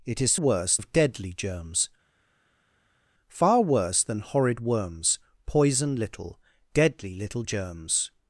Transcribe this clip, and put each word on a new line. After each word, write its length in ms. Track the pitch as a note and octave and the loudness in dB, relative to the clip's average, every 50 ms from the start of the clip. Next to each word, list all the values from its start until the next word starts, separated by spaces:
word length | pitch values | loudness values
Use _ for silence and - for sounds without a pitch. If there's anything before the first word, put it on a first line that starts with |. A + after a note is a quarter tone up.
| _ | _
It 140 | B2+ A2+ - | -8 -2 0
is 160 | C3 A#2+ - | 2 2 2
worse 420 | - D#3+ C3+ A2 F2+ F2 G2 - | 4 4 2 2 2 0 0 -2
of 160 | - - _ | -2 -2 _
deadly 400 | - E3 D#3 C#3 - - G2 F#2+ | 2 2 2 2 0 -6 -10 -10
germs, 560 | F2+ - - G2 F2+ F2 E2+ E2 E2+ - - - _ _ _ _ _ _ _ _ _ _ _ _ _ _ _ _ _ _ _ _ _ _ _ _ _ _ _ _ | -8 -6 -6 -6 -6 -8 -10 -6 -4 -4 -4 -4 _ _ _ _ _ _ _ _ _ _ _ _ _ _ _ _ _ _ _ _ _ _ _ _ _ _ _ _
Far 320 | - - E3+ E3+ A3+ B3 | 0 2 4 6 6 4
worse 420 | A3+ E3 C#3 A2+ F2+ E2+ F#2 - | 4 4 4 2 2 2 0 0
than 180 | - - A2+ G#2+ | 0 0 -4 -6
horrid 400 | - - - C#3+ C3 B2 A#2+ A2+ | -6 -2 0 2 2 2 0 -2
worms, 580 | A2+ A#2+ A#2+ A2 G2 F2 E2 E2 E2 - - - _ _ _ _ _ | -2 0 0 0 -2 -4 -8 -4 -2 -2 -2 -2 _ _ _ _ _
Poison 500 | - - D3 D3 C#3+ C#3 - D3 C#3+ C#3 | 0 2 4 4 4 2 0 -2 -2 -2
little, 460 | A#2+ A2 G2+ - - F2 E2+ - _ _ _ _ _ _ _ | -2 -4 -6 -8 -12 -14 -14 -14 _ _ _ _ _ _ _
Deadly 440 | _ D3 D#3 D#3+ D#3 - - F#2+ F#2 | _ 2 2 2 2 -4 -12 -12 -8
little 260 | F#2 G#2 G#2 - A#2+ | -8 -10 -6 -6 -6
Germs! 720 | A2+ - - G2+ F#2 F2+ E2+ E2 D#2+ D#2+ - - - - _ _ _ | -6 -4 -4 -4 -6 -6 -10 -14 -6 -4 -2 -2 -2 -4 _ _ _